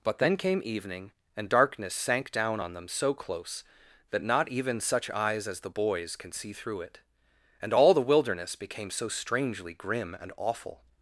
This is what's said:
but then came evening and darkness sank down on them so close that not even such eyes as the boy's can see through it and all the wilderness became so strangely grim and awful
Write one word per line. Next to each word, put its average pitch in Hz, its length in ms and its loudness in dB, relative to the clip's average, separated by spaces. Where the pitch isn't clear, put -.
but 107 140 0
then 175 200 4
came 185 260 0
evening 98 480 -6
and 104 120 -6
darkness 120 440 4
sank 131 380 -2
down 110 280 0
on 87 160 -4
them 87 140 -12
so 139 260 0
close - 500 -8
that 107 140 -2
not 131 240 2
even 127 320 -2
such - 300 0
eyes 107 380 -2
as 92 120 -8
the 98 100 -8
boy's 92 480 0
can 90 160 -14
see 104 200 -10
through 98 300 -8
it - 180 -14
and 110 140 0
all 147 200 10
the 151 60 6
wilderness 120 560 2
became 101 340 -10
so 113 180 -6
strangely 104 680 -4
grim 98 440 -6
and 87 180 -14
awful 101 460 -6